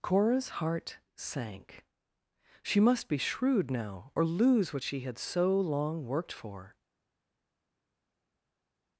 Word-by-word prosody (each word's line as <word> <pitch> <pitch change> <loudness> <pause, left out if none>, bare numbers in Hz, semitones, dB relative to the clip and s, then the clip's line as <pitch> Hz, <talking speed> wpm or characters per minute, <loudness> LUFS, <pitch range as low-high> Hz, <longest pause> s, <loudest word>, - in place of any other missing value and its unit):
"Cora's 225 +8 +2
heart 165 0 -4 0.2
sank. 110 -8 -8 0.8
She 205 - +2
must 240 +4 +5
be 150 - 0
shrewd 235 - +1
now 110 -1 -6
or 165 - +3
lose 210 +4 +3
what 140 -2 -4
she 135 0 -4
had 125 -2 -7
so 185 +2 +1
long 150 -3 -2
worked 145 +8 -3
for. 100 -3 -12
160 Hz, 115 wpm, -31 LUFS, 130-195 Hz, 0.8 s, must